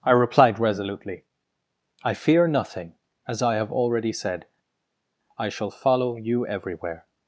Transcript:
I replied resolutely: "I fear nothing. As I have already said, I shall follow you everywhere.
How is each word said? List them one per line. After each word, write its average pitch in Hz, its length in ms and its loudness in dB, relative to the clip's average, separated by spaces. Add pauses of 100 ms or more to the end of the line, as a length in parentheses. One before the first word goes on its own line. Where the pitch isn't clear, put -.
I 127 80 2
replied 123 460 4
resolutely: 101 680 -4 (800)
"I 120 80 0
fear 170 340 4
nothing. 101 460 -4 (340)
As 117 160 -4
I 117 120 0
have 107 180 -2
already 117 400 0
said, 90 320 -6 (920)
I 110 120 -6
shall 101 220 -6
follow 127 460 0
you 117 320 -2
everywhere. 87 580 -8 (200)